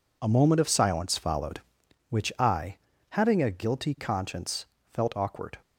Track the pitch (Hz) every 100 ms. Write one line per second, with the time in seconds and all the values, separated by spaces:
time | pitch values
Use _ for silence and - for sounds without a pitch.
0 | _ _ 113 120 147 160 151 - 101 82
1 | 85 - 85 76 73 - _ _ _ _
2 | _ 113 - - 123 85 87 - _ _
3 | _ - 220 202 127 90 113 127 - 139
4 | - 98 95 90 90 - - _ _ -
5 | 117 104 98 - - - _